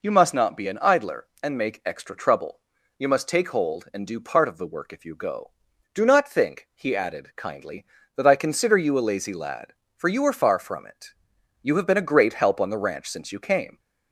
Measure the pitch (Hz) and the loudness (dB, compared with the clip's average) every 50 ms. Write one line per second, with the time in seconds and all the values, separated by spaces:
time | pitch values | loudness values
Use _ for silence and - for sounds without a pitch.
0 | - 208 208 190 175 - - 131 117 90 80 - 98 98 101 107 - 196 185 160 | -2 4 6 6 6 6 4 0 0 0 -2 -6 -6 -6 -6 0 2 2 2 2
1 | 107 87 71 58 - _ _ _ - 147 143 123 107 110 110 - _ 90 - - | 0 -6 -10 -10 -14 _ _ _ -8 -6 -4 -2 -4 -4 -4 -6 _ -8 -8 -8
2 | - - 95 - - 135 117 92 - - - _ _ _ _ _ _ _ _ _ | -14 -16 -16 -2 2 2 2 2 0 -12 -12 _ _ _ _ _ _ _ _ _
3 | 135 139 135 123 - - - 175 180 - - 113 90 80 78 87 - - - 101 | -2 0 0 0 0 -2 -2 -2 -2 0 -2 -2 -2 -2 -4 -8 -12 -14 -12 -12
4 | 101 90 113 117 117 - - 165 156 123 87 82 90 78 80 76 69 _ - - | -10 -10 -10 -12 -10 0 2 2 2 2 -2 -10 -10 -10 -8 -12 -12 _ -18 -18
5 | _ 82 80 _ - 87 67 - - _ _ _ _ _ _ _ _ _ _ - | _ -16 -14 _ -8 -8 -8 -8 -12 _ _ _ _ _ _ _ _ _ _ 0
6 | 220 240 277 285 285 - - 165 113 80 69 - _ _ _ _ - 135 120 98 | 4 4 4 4 2 2 0 0 0 0 -2 -16 _ _ _ _ -6 -4 -4 -2
7 | 92 87 78 71 67 - _ - - 90 73 71 76 78 76 - _ _ _ _ | -4 -6 -8 -12 -16 -16 _ -12 -12 -12 -12 -12 -14 -14 -14 -14 _ _ _ _
8 | _ _ _ - 131 143 139 139 - 156 147 - - 226 214 190 160 147 139 131 | _ _ _ 4 6 6 6 6 2 -4 -2 0 2 4 4 4 4 2 0 2
9 | 117 107 101 95 - 107 95 82 76 71 65 57 - _ _ _ _ _ _ _ | 0 0 -2 -2 -4 -8 -8 -8 -8 -8 -10 -10 -14 _ _ _ _ _ _ _
10 | - 175 196 262 285 285 - - - 113 98 90 - - 92 73 50 50 _ _ | -4 -2 0 0 0 0 0 2 2 2 2 2 -2 -10 -12 -12 -12 -20 _ _
11 | - - _ _ _ _ _ _ _ _ _ _ _ 127 147 190 185 202 190 208 | -20 -20 _ _ _ _ _ _ _ _ _ _ _ -2 -2 0 0 0 0 0
12 | 180 143 147 147 107 113 - - - 98 98 - 101 92 107 104 98 98 80 71 | 0 4 4 6 6 4 4 2 2 2 2 0 -2 -2 -2 -4 -4 -4 -4 -6
13 | - - - - - - 98 101 - - 196 170 - - _ _ _ _ _ _ | -12 -12 -12 -12 -12 -12 -14 -12 -4 -2 -2 -2 -2 -8 _ _ _ _ _ _
14 | _ _ | _ _